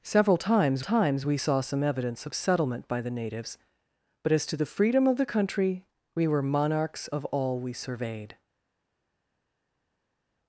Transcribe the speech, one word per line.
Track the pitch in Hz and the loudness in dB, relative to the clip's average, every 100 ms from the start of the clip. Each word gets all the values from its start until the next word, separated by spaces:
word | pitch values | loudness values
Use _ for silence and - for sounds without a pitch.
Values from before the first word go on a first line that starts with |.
Several | - 208 208 175 | 2 4 4 2
times | 196 226 147 135 | 4 4 4 2
times | 131 233 165 139 | 0 2 2 0
we | 139 143 | 0 0
saw | - 135 | 0 0
some | 127 139 | 0 -2
evidence | 143 131 123 117 - | 0 -2 -4 -6 -10
of | |
settlement | - - 180 139 123 - | -6 0 0 0 -2 -4
by | 123 | -4
the | 120 | -4
natives, | 123 113 110 117 - _ _ _ _ _ _ | -4 -6 -6 -10 -16 _ _ _ _ _ _
but | 151 | 0
as | 156 - | 0 0
to | 143 | -2
the | 151 | -4
freedom | - 214 262 262 | 2 4 6 4
of | 247 | 2
the | 269 | 0
country, | 214 196 - 190 185 _ _ _ - | 0 0 0 0 -2 _ _ _ -2
we | 165 | 2
were | 147 | 2
monarchs | 135 143 151 156 156 - - | 2 2 2 0 -2 -6 -8
of | 147 143 | -6 -4
all | 143 131 127 | -2 -2 -2
we | 123 | -6
surveyed. | 120 - 120 120 110 104 - _ _ _ _ _ _ _ _ _ _ _ _ _ _ _ _ _ _ _ _ | -8 -8 -6 -6 -6 -12 -18 _ _ _ _ _ _ _ _ _ _ _ _ _ _ _ _ _ _ _ _